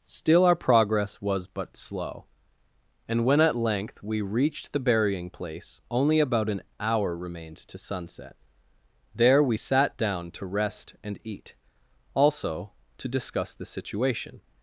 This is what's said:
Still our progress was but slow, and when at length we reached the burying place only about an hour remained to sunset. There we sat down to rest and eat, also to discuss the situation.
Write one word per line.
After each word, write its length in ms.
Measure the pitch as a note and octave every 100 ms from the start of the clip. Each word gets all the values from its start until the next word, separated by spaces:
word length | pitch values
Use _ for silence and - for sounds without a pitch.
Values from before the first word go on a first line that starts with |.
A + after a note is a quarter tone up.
Still 400 | - - - E3+
our 120 | F3+
progress 640 | F3 - A#2 G#2+ G#2+ G2+ -
was 260 | G2+ G2 F#2
but 300 | G2 F2+ -
slow, 480 | - G2 D#2+ - - _ _ _ _ _ _ _ -
and 180 | A#2
when 160 | A#2 D3
at 140 | D#3+
length 460 | A#2+ A#2 G2+ G#2+ -
we 180 | G#2 A2
reached 520 | G2 A2 D3 - -
the 60 | C#3+
burying 500 | B2 A2+ G#2+ F#2+ F2
place 520 | - E2+ E2 - - _
only 300 | A#2+ D3 D#3
about 300 | C#3+ A#2 G#2+
an 120 | G2+ - _
hour 360 | G#2+ A2+ G2
remained 420 | F2 F2 E2+ D#2+ D#2
to 200 | - -
sunset. 580 | - F#2+ E2 - C2+ - _ _ _ _ _ _ _
There 300 | G#2+ A#2+ C#3
we 140 | C#3
sat 420 | A2 - C3+ C#3+ -
down 340 | G#2+ F#2 E2+
to 120 | -
rest 500 | F#2 G2+ G#2 - - -
and 160 | G#2 G2+
eat, 300 | A2 G#2 - _ _ _ _ _ _
also 560 | B2+ D3 - F2+ D#2+ G2+ _ _ -
to 100 | B2+
discuss 460 | B2+ - G2+ F2+
the 100 | -
situation. 760 | - - - G2+ C3 A#2+ - D#2+ _ _